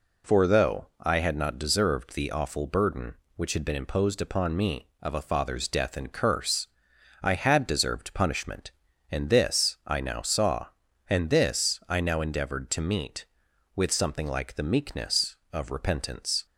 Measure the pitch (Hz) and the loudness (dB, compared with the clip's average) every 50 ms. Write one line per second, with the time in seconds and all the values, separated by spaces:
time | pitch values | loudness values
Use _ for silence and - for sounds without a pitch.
0 | _ _ _ _ _ - 107 98 92 90 104 110 92 67 - - - _ _ _ | _ _ _ _ _ 4 6 6 6 6 6 6 6 4 2 -2 -8 _ _ _
1 | - 80 82 82 85 87 76 76 73 76 60 65 76 76 - 101 107 90 73 65 | 0 2 2 2 2 0 0 0 -2 -2 -4 -4 -2 0 2 2 4 2 2 0
2 | - - - 73 71 67 - 78 73 - - 73 73 71 - 92 104 98 - 64 | -4 -8 -6 -4 -4 -2 -2 -4 -4 -4 -4 -6 -6 0 0 2 2 2 0 -4
3 | 60 58 - - _ _ _ - 85 - - 82 73 - 76 69 67 - - 95 | -8 -8 -10 -16 _ _ _ -6 -6 -2 -2 -2 -2 -2 -4 -4 -4 -2 0 2
4 | 98 101 101 - 90 - - 98 90 82 80 90 107 98 73 - - _ _ _ | 2 2 0 -2 -6 -2 0 0 0 2 2 0 0 0 -2 -4 -10 _ _ _
5 | - 76 71 73 - - 82 71 69 65 64 64 - - - 76 65 64 - 71 | -6 -4 -4 -4 -2 0 0 0 0 0 -4 -4 -4 -2 0 0 -2 -2 -4 -8
6 | 67 64 - - - 113 78 65 - - - - - _ _ _ _ _ _ _ | -8 -8 -4 0 2 2 2 0 0 -2 -2 -2 -4 _ _ _ _ _ _ _
7 | - - - - - 98 92 - - 131 147 151 123 - 78 69 - 64 60 - | -20 -20 -16 -4 0 0 0 2 4 4 4 4 4 0 0 0 0 0 -2 -4
8 | - - _ - 98 82 67 - - - 50 50 _ - _ _ _ _ _ _ | -8 -10 _ 2 2 2 2 -2 -6 -8 -12 -12 _ -18 _ _ _ _ _ _
9 | _ _ 78 76 73 73 117 123 82 - - - - - - _ _ - 78 71 | _ _ -4 -4 2 4 4 4 4 4 0 0 0 0 -2 _ _ -4 -4 -2
10 | 67 65 58 57 - - - - 107 95 65 57 - - _ _ _ _ _ _ | -2 -4 -6 -6 -4 -2 0 2 2 2 2 -2 -6 -12 _ _ _ _ _ _
11 | _ - 101 87 85 78 - 160 131 69 - - - 101 98 - - - 90 90 | _ 0 0 0 2 4 4 4 4 2 0 0 -2 -2 -2 -4 -6 -4 -2 0
12 | 87 85 82 80 78 78 73 73 71 67 67 67 65 - - - 80 85 104 95 | 2 2 2 0 0 0 0 -2 -2 -2 -4 -8 -4 -4 -4 -2 0 0 -2 -2
13 | 69 - _ - - _ _ _ _ _ _ _ _ _ _ 98 92 87 - - | -4 -6 _ -14 -16 _ _ _ _ _ _ _ _ _ _ 0 0 0 2 0
14 | 98 78 73 - 78 73 65 67 67 - - - 76 78 107 143 143 - - 65 | 0 -2 -2 -4 -4 -2 -2 -4 -4 -6 -6 -4 0 2 2 0 0 -2 -10 -10
15 | 58 - - - - - - _ _ _ - 80 69 - 67 65 - 95 85 69 | -6 0 0 0 0 -2 -6 _ _ _ -6 -6 -4 -4 -6 -4 0 0 0 0
16 | - - 62 - - - - - - _ _ | -4 -8 -10 -10 -6 -4 -4 -4 -4 _ _